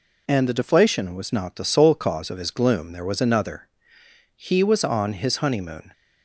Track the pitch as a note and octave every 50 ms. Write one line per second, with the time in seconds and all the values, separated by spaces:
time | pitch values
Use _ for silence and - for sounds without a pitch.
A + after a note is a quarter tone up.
0 | _ _ _ _ _ - C#3+ C#3 C3 B2 A#2+ B2+ B2 - E3+ E3 G#3 A3+ - -
1 | G2 F2+ F2 F#2+ F#2+ - - G#2 F#2 F2 _ - F#2 - - D3+ D3+ D#3+ D3 -
2 | - G2 E2+ D#2 E2+ - - F#2 F2 D#2+ - - A#2+ B2+ A#2 F2 D#2 E2+ E2+ F2
3 | F2+ F#2 G2+ - C3 A#2+ A#2 A2 G2 - D#2+ - - _ _ _ _ _ _ _
4 | _ - _ _ _ _ _ _ - - F#3 F#3 F#3+ G3+ A3 G#3 - C#3 B2 A2
5 | G2+ G#2 G#2 F2 G#2+ B2+ - - D#3 C#3+ B2+ G#2 F2+ E2 D#2+ D#2+ - - _ _
6 | _ _ _ _